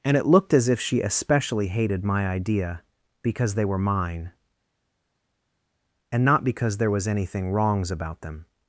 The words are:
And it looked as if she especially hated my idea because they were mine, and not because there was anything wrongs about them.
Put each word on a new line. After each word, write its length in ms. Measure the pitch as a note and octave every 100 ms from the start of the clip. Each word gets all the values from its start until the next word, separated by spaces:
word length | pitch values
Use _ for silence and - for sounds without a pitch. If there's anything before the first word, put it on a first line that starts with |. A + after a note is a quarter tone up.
And 140 | C#3 C#3
it 80 |
looked 280 | C3 F#3 -
as 140 | C#3+ A#2+
if 120 | A#2+
she 220 | - A#2
especially 640 | F#2+ - - D3 - G#2+ G2
hated 360 | F#2+ A2 F#2+
my 240 | G2+ G2+ F#2+
idea 540 | F#2 G2 G#2 F2 E2+ _ _ _ _
because 340 | A#2+ - A#2+
they 100 | G2+
were 120 | G2+ F#2+
mine, 540 | G2 G2 F2 E2 F2 _ _ _ _ _ _ _ _ _ _ _ _ _ _ _ _ _ _
and 140 | A#2+ C3
not 180 | D3
because 340 | C3 - A#2 G2+
there 120 | A2
was 180 | G2+ G2
anything 440 | G#2 F#2 G2+ F#2
wrongs 400 | G#2 G#2+ G2+ F2+
about 300 | F2 E2 D#2+
them. 240 | D#2+ D#2 D#2+ _